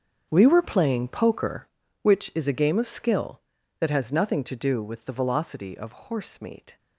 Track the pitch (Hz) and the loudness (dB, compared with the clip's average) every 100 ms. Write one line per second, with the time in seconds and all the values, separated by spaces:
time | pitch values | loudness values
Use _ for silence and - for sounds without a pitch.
0 | _ _ _ 160 254 349 349 202 147 123 | _ _ _ 6 6 6 4 0 2 0
1 | 123 - 226 226 110 - - _ _ _ | -2 0 0 0 -6 -6 -14 _ _ _
2 | 208 196 - 165 139 127 147 185 240 - | 2 2 0 -4 -2 0 0 0 -4 -4
3 | - 190 - - _ _ _ _ 156 147 | -2 0 -2 -10 _ _ _ _ -2 -2
4 | 117 147 208 175 127 127 135 123 104 113 | 0 -2 0 -2 -4 -4 -2 -2 -4 -8
5 | - 120 127 127 165 - 95 - 110 - | -8 -2 0 0 -4 -10 -10 -10 -12 -14
6 | - 226 - - 208 - - - _ | -8 -8 -8 -14 -14 -14 -20 -20 _